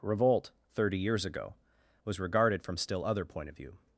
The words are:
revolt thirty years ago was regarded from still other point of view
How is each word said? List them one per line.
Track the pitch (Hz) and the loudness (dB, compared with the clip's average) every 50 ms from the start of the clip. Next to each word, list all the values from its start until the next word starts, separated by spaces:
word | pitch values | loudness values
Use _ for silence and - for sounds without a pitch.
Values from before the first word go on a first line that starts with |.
revolt | - 101 107 101 123 127 123 98 - - _ _ _ _ | 0 -2 2 4 6 4 4 4 0 -4 _ _ _ _
thirty | _ - 107 101 98 95 | _ 0 0 2 2 0
years | 95 107 113 104 90 | 0 0 0 0 -2
ago | 92 71 - 50 50 - _ _ _ _ _ _ _ _ _ _ | -4 -6 -8 -10 -10 -14 _ _ _ _ _ _ _ _ _ _
was | 107 98 98 | -8 -6 -4
regarded | 95 87 87 110 113 113 101 90 | -4 0 4 4 4 4 2 0
from | - - 90 | -4 -6 -6
still | 87 - - 101 92 76 | -6 -4 -4 -4 -4 -2
other | 98 110 101 87 | -2 -2 -2 -4
point | 76 - 82 76 73 | -6 -8 -10 -10 -10
of | 71 | -12
view | - 69 64 - - _ _ _ | -14 -16 -16 -16 -20 _ _ _